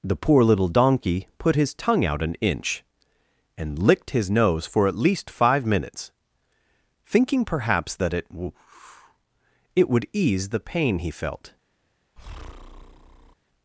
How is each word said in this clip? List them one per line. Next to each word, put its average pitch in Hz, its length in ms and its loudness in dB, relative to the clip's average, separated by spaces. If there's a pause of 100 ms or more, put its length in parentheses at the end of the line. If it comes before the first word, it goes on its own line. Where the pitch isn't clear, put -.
The 95 120 0
poor 139 280 4
little 98 260 4
donkey 120 580 0 (100)
put 160 180 -2
his 143 200 0
tongue 202 300 0
out 76 180 -2
an 82 180 -4
inch - 420 -4 (720)
and 76 220 -8
licked 110 340 2
his 104 200 -2
nose 101 340 2
for 101 220 2
at 92 80 -2
least 156 340 -2
five 127 360 0
minutes, 101 460 -4 (920)
thinking 247 400 2
perhaps 113 500 -2
that 87 180 -2
it 87 140 -6 (1500)
it 180 140 2
would 120 220 0
ease 98 380 -2
the 107 100 -4
pain 123 400 -2
he 82 120 -6
felt. - 420 -10 (2250)